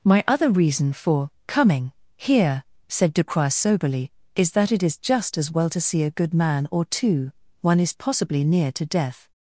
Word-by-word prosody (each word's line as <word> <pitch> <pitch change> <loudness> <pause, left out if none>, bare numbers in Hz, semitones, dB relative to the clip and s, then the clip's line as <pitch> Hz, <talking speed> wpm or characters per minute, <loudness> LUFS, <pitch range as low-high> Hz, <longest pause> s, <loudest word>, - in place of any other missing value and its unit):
"My 200 +1 +6
other 285 +4 +3
reason 155 - +2
for 145 -2 -1 0.2
coming 155 - +2 0.3
here," 185 - +2 0.2
said 180 -5 +1
Ducroix 155 -3 0
soberly, 140 -6 0 0.2
"is 185 -3 +2
that 205 0 +2
it 220 -4 +1
is 165 -4 0
just 250 -9 -1
as 155 0 -2
well 165 0 0
to 175 - -4
see 165 -1 +1
a 150 - -2
good 170 +1 -3
man 155 -4 +1
or 170 0 -1
two 155 - -1 0.3
one 175 0 +3
is 175 -2 +1
possibly 165 - -2
near 160 -2 +2
to 155 +4 -5
death." 150 -6 -4
165 Hz, 185 wpm, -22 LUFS, 145-190 Hz, 0.3 s, My